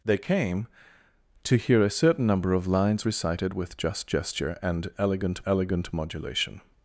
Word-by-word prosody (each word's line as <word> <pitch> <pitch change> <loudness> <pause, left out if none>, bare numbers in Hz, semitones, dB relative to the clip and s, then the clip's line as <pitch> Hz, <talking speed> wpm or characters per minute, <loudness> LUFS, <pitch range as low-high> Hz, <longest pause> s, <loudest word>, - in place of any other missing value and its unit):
They 105 - +3
came 105 - -1 0.8
to 125 - +4
hear 115 -1 +4
a 100 - +4
certain 160 +2 +3
number 95 -3 +2
of 95 0 0
lines 100 +4 +2
recited 95 -3 -1
with 90 -2 -6
just - - -3
gesture 85 +1 -2
and 85 -2 -3
elegant 95 -2 -1
elegant 95 -2 -1
modulation. 80 -1 -3
95 Hz, 150 wpm, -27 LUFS, 90-105 Hz, 0.8 s, to